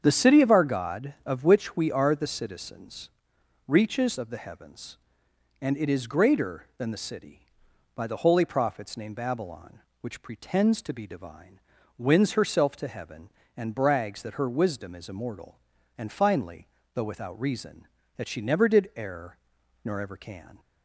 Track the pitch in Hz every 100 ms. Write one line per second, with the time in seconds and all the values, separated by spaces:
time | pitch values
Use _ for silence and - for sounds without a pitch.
0 | 147 - 254 294 247 202 147 101 87 95
1 | 139 - - 131 147 202 - - 160 135
2 | 139 147 147 - 113 90 - - 98 -
3 | - _ _ _ _ _ - 139 220 -
4 | 254 - 113 117 98 82 78 - - -
5 | _ _ _ _ _ _ 135 143 147 139
6 | 117 143 233 269 101 82 _ _ 117 107
7 | - 98 80 71 _ _ _ _ _ -
8 | 113 110 165 175 165 143 113 - 104 -
9 | 107 104 123 123 92 82 82 - _ _
10 | 120 - - 110 - 185 214 220 - 120
11 | 101 90 90 78 92 _ _ _ _ -
12 | 123 170 208 - 202 - 143 - 135 98
13 | 85 78 87 _ _ - 113 110 139 139
14 | 107 101 113 - 131 123 185 131 92 87
15 | 85 98 120 95 82 _ _ _ _ -
16 | 107 - 202 180 87 85 - _ _ -
17 | 107 - 98 98 139 120 80 78 - _
18 | _ - 113 - 107 165 226 214 190 -
19 | 104 87 87 _ _ _ _ _ 117 101
20 | 101 95 - 90 80 76 _ _